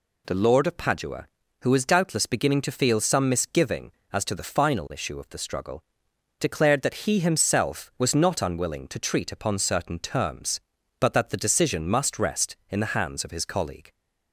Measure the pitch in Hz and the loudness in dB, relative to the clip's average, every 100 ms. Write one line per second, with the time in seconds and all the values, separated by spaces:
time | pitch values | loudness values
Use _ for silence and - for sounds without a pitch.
0 | _ _ - 95 113 127 160 - - 87 | _ _ -6 2 4 4 2 -2 -4 -2
1 | 76 65 - _ _ _ 127 131 127 180 | -4 -10 -14 _ _ _ 2 2 4 2
2 | 190 214 - 120 143 139 139 - 123 110 | 2 -4 -2 0 2 0 -2 0 2 2
3 | - 139 131 123 - - 135 78 60 _ | 2 2 2 0 0 0 0 -2 -8 _
4 | _ 101 - 87 - - 147 117 71 71 | _ -4 -4 -6 -2 2 2 0 -4 -8
5 | - 71 - - - 71 69 69 _ _ | -8 -8 -10 -10 -6 -6 -8 -12 _ _
6 | _ _ _ _ 147 - 151 143 135 - | _ _ _ _ -6 2 4 4 0 -2
7 | - 214 170 156 - 143 76 71 - _ | 0 2 2 2 2 2 0 -4 -14 _
8 | 123 143 180 - 92 85 87 73 67 - | 2 4 4 2 -2 -2 -4 -4 -10 -8
9 | - 147 - - 110 98 - 92 - 85 | -2 -2 -4 -4 -2 0 0 -2 -2 -8
10 | - 135 92 65 - - _ _ _ _ | -2 -2 -2 -4 -6 -6 _ _ _ _
11 | 120 120 - 101 107 - 160 85 80 117 | 2 2 0 -4 0 2 2 0 0 0
12 | 143 - 92 - - - _ 101 110 117 | 0 0 -2 0 -4 -6 _ -4 -2 -2
13 | 82 69 76 82 - 101 76 69 - _ | -2 -4 -8 -6 -4 -2 -4 -6 -20 _
14 | _ _ _ | _ _ _